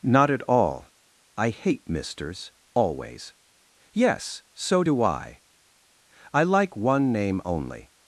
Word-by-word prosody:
"Not 135 +3 +6
at 135 - 0
all. 125 -1 +2 0.5
I 115 +2 +1
hate 115 - -3
Misters, - - -7 0.2
always." - - -2 0.6
"Yes, 245 +4 +1
so 185 -2 +2
do 150 -8 +2
I. 70 - -2 0.9
I 145 +1 +5
like 195 - +2
one 130 +4 +2
name 100 -4 -1
only." 70 -8 -6
125 Hz, 120 wpm, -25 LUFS, 100-150 Hz, 0.9 s, Not